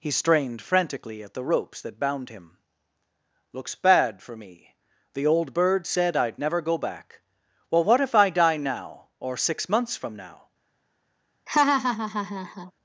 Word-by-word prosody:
He 155 - -5
strained 135 -5 +1
frantically 135 -12 -1
at 100 - -17
the 125 - -6
ropes - - -2
that 110 - -11
bound 140 -2 -3
him. 90 -8 -18 0.9
"Looks 130 +1 -8
bad 125 - +4
for 120 - -13
me: 95 -6 -19 0.4
the 140 +2 -4
old 160 -1 +2
bird 180 +1 +1
said 175 -3 0
I'd 115 -5 -1
never 160 +4 -1
go 165 +1 -1
back. - - -9 0.5
Well, 165 0 +3
what 240 +5 +5
if 270 -3 -1
I 205 -3 +7
die 165 -3 +3
now... 140 -3 -7
or 130 -1 -6
six 165 +5 -1
months 235 +3 0
from - - -9
now? - - -17
150 Hz, 150 wpm, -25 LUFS, 125-175 Hz, 0.9 s, I